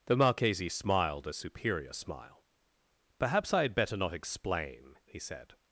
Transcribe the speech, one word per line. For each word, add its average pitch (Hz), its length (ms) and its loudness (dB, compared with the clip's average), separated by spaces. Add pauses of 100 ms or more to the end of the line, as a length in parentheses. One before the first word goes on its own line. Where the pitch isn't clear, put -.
The 123 120 4
Marchese 113 520 4
smiled 80 580 2
a 73 60 -6
superior 85 600 -4
smile. - 500 -12 (760)
'Perhaps 147 340 0
I 185 80 4
had 123 140 0
better 110 200 0
not 95 180 0
explain!" 71 840 -6 (100)
he - 120 -14
said. - 360 -12 (180)